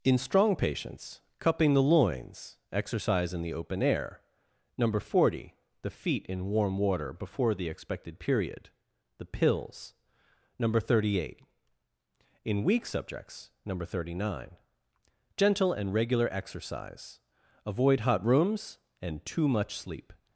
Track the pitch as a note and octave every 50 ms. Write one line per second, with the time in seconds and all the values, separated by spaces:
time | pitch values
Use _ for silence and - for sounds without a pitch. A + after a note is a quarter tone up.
0 | _ C3+ C3 B2 - - - F#3+ G#3 A3 F#3 - A#2+ D#2 C#2+ - - - - -
1 | - - - - _ _ _ _ - E3 D#3+ - D#3+ D3 C#3 C#3 C3+ C#3+ E3+ E3
2 | A#2+ F2+ C#2 B1+ A#1 G1+ F#2+ - - - - _ _ _ - G2+ - - - A2
3 | - - G2+ F2+ F2+ E2+ F2+ E2+ E2+ E2+ C#2+ D#2 E2 _ F#2+ F#2 A#2+ C#3+ A2 D2
4 | B1+ - - - _ _ _ _ _ _ _ _ _ _ _ - A#2+ A2+ G#2 G#2
5 | - - - F#3 D#3+ A#2 E2 C2+ - - _ _ _ _ _ _ - G2+ - -
6 | - F3+ C#3+ A2 - - F#2 F#2 F#2 G2 G#2 A2 G#2 G2 F#2+ G2 G2+ G2 F#2+ E2
7 | D2+ C2+ D2 F2 G2+ - - - B2+ A2+ G#2+ F2+ F2+ D#2+ D#2+ - - - F#2+ F2+
8 | _ E2 E2 - - - C3+ A#2 F2+ C2 G1+ - - - _ _ _ _ _ _
9 | _ _ _ - F2+ - - - E3 D3 G#2 D#2+ A#1+ - - - - - _ _
10 | _ _ _ _ _ _ _ _ _ _ _ - A#2+ A2+ G#2+ A2+ G2+ - A#2+ A2
11 | G#2 G#2+ G2+ F#2 D#2 A#1+ - _ - _ _ _ _ _ _ _ _ _ _ _
12 | _ _ _ _ _ _ _ _ _ A#2 G#2 G2+ G#2 D#3 A3+ A#3+ - - - E2
13 | - - - G#1+ - - - - - - _ _ _ G#2 F#2+ F2+ F2 - - F#2
14 | E2 E2+ E2+ F2+ G#2 G#2 F2 C2 A#1 - F2 _ _ _ _ _ _ _ _ _
15 | _ _ _ _ _ _ _ - G3 G#3 G3 - F#3+ F#3 C#3 G#2 G2+ G2 F#2+ G#2+
16 | A#2 A#2 B2 A#2 A#2+ - - G2 - - - E2+ - - - A1+ G#1 - G1+ -
17 | - - - _ _ _ _ _ _ _ _ _ _ A2 G2 A2+ B2+ C#3 C3+ B2
18 | G#2+ B2+ A2+ F2+ F#2 A2+ B2+ C#3+ E3+ G3+ A3 G#3 - - - _ _ _ _ _
19 | - F2 D#2 D#2 _ - - E3+ D#3 C#3+ B2 G#2+ G2+ - - - - F#2+ E2 C2
20 | - _ - _ _ _ _